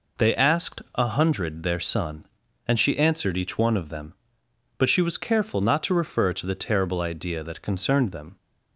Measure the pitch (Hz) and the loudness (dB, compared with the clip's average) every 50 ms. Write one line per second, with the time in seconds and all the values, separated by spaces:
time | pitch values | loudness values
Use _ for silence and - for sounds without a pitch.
0 | _ _ _ - 110 110 - - 131 143 160 170 - - - - - _ - - | _ _ _ 2 2 2 4 4 2 2 2 0 -2 -6 -8 -12 -18 _ -2 -2
1 | 123 113 107 127 160 165 147 101 87 80 80 82 82 90 87 87 - - - 113 | 0 0 2 2 4 4 4 2 -2 -4 -4 -2 -2 0 0 0 0 0 0 0
2 | 87 78 76 78 - _ _ _ _ _ _ _ _ - 120 110 - 135 - - | 0 -2 -4 -8 -14 _ _ _ _ _ _ _ _ -2 0 2 2 0 2 2
3 | 151 160 156 - - 98 87 92 90 - - - 113 117 113 98 82 73 80 76 | 2 2 2 0 -2 0 0 0 -2 -2 0 0 2 2 2 0 -2 -4 -8 -8
4 | 76 78 - _ _ _ _ _ _ _ _ _ _ _ _ _ 131 127 - 185 | -8 -10 -16 _ _ _ _ _ _ _ _ _ _ _ _ _ 0 2 4 2
5 | 175 165 - - - - 226 220 214 - - 101 98 110 135 160 - - 185 175 | 2 0 -2 -4 -2 0 0 0 0 0 -2 0 2 2 2 0 0 0 0 0
6 | 160 - - - 104 92 87 - - 92 95 - - - 110 98 95 87 92 87 | 0 0 0 2 2 2 0 -2 -2 -4 -4 -4 -2 0 0 0 2 0 0 -2
7 | 87 85 85 78 90 87 82 80 78 82 80 - - - 98 90 - - 135 139 | -2 -2 -4 -4 -4 -4 -4 -4 -4 -6 -10 -6 -4 -2 -2 0 0 2 2 2
8 | 131 98 82 78 76 78 - _ _ _ _ _ _ _ _ | 2 0 -2 -8 -12 -12 -18 _ _ _ _ _ _ _ _